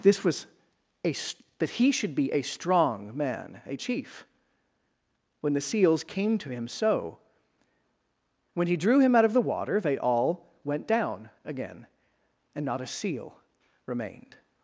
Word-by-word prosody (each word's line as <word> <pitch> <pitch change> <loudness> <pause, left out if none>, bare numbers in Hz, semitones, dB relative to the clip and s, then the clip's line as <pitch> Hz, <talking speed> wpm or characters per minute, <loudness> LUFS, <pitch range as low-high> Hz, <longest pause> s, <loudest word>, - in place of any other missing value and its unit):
This 195 0 +6
was - - 0 0.6
a - - +1 0.4
that - - 0
he 250 +3 +5
should 210 - -1
be 135 -1 +1
a 145 - +2
strong 130 - +1
man, 145 -3 -4
a 140 - -6
chief, 250 - -6 1.2
when 150 -1 +1
the 140 0 +1
seals 160 -3 +4
came 205 +6 0
to 145 - -10
him 120 -1 -6
so. 215 - 0 1.4
When 175 0 0
he 175 0 +2
drew 235 - +5
him 260 -2 +7
out 225 -1 +8
of 220 - +1
the 250 - +6
water, 210 -1 -1
they 145 -5 +1
all 165 +9 0
went 145 +1 -4
down 210 - 0
again, - - -9 0.7
and - - -4
not - - -3
a - - -8
seal - - -6 0.5
remained. - - -8
175 Hz, 150 wpm, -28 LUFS, 140-220 Hz, 1.4 s, out